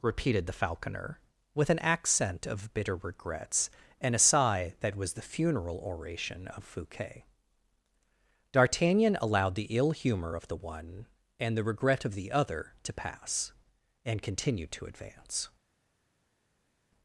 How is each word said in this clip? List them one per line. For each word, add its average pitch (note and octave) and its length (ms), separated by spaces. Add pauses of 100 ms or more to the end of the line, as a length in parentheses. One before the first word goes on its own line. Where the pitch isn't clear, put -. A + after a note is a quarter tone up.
repeated G#2+ 460
the F#2 60
falconer, F#2 640 (340)
with D3 160
an E3 100
accent C3+ 680
of A2 280
bitter G2 220
regrets - 720 (300)
and B2 160
a A#2 40
sigh G2+ 600
that G#2 160
was G2 180
the A2 80
funeral G#2 560
oration E2+ 720
of - 140
Fouquet. - 640 (1300)
D'Artagnan F3+ 720
allowed G2 340
the G#2+ 140
ill B2 220
humor F2+ 460
of E2 140
the - 80
one E2 520 (340)
and A2+ 180
the A2 60
regret C3 420
of G#2+ 80
the G2 180
other C3 420 (100)
to - 100
pass, - 580 (520)
and A2 180
continued F#2+ 500
to - 140
advance. - 640 (1500)